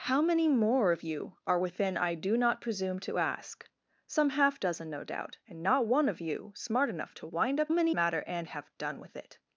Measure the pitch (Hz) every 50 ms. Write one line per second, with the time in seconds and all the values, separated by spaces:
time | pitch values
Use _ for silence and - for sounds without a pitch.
0 | - - 254 285 311 339 339 330 320 311 277 233 214 214 247 269 220 180 170 170
1 | - 160 156 147 - 196 - _ _ - 180 175 185 175 175 - 196 190 185 -
2 | 175 175 170 160 165 190 220 240 247 240 233 233 - 233 208 190 190 185 185 185
3 | - - - 180 165 147 - - - - - _ - _ _ _ _ _ _ _
4 | _ _ - 311 302 285 262 277 277 285 277 - - 180 170 - 165 160 151 -
5 | - - - - - - - - _ - 175 165 165 185 233 277 240 214 247 294
6 | 302 247 170 - 170 160 147 - - 202 - - - - 220 247 277 254 190 160
7 | - - _ - - 165 175 165 190 254 277 285 302 302 320 339 330 330 311 175
8 | 170 170 165 156 - - 180 175 165 - - 151 - _ _ _ 147 147 147 -
9 | - 170 _ - - _ - _ _ _ _